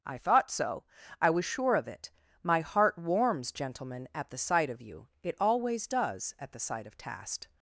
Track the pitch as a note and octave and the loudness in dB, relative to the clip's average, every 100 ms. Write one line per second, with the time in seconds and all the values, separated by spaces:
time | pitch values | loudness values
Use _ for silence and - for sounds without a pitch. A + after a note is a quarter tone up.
0 | - B2+ F3 B3 - - A#2 - _ - | -8 -6 4 4 4 -4 -2 -4 _ -20
1 | - - E3 E3+ F3 - C4 F#3+ A#2+ - | -20 2 4 4 0 -2 2 2 0 -12
2 | - _ _ _ F3+ E3 D#3+ G#3 G#3+ - | -16 _ _ _ 2 2 2 4 4 2
3 | E3+ F#3 B3 D3+ A#2+ - C3+ B2 C3 B2+ | 0 2 2 0 -4 -6 -6 -6 -10 -10
4 | C3 D#3 C#3+ B2+ - F3 D3 A#2+ A2+ D#2+ | -8 -10 -8 -8 2 2 2 -4 -10 -14
5 | A2+ _ F3 - G#3 A#3+ A#3+ A#3 - B3+ | -16 _ -8 0 2 2 0 -2 -2 0
6 | E3 F#2+ - - C#3 A#2 - A#2 G#2+ - | 0 -4 -10 -10 -14 -10 -6 -6 -8 -12
7 | B2+ G#2+ G2 - - _ | -12 -10 -8 -10 -12 _